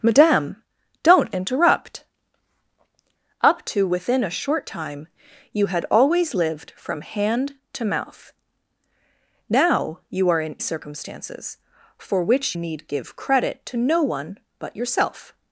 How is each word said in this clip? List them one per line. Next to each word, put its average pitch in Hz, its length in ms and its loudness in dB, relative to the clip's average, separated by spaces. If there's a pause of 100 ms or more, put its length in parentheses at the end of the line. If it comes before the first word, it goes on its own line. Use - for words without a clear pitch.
'Madame.' 220 600 4 (420)
Don't 311 300 6
interrupt. 254 720 -2 (1400)
Up 311 240 4
to 196 220 0
within 202 360 0
a 175 60 -4
short 302 360 -4
time 151 420 -10 (440)
you 208 160 0
had 175 220 -2
always 302 460 4
lived 160 400 -2
from - 260 -8
hand 233 540 -4 (180)
to 240 120 -6
mouth - 460 -6 (1200)
now 202 480 2 (100)
you 185 200 2
are 165 100 2
in 156 220 -6
circumstances - 960 -10 (400)
for 185 260 -2
which 220 340 0
need 170 320 -6
give - 300 -6
credit 233 500 -2
to - 100 -8
no 269 240 2
one 170 380 -4 (220)
but - 160 -10
yourself. - 580 -4 (160)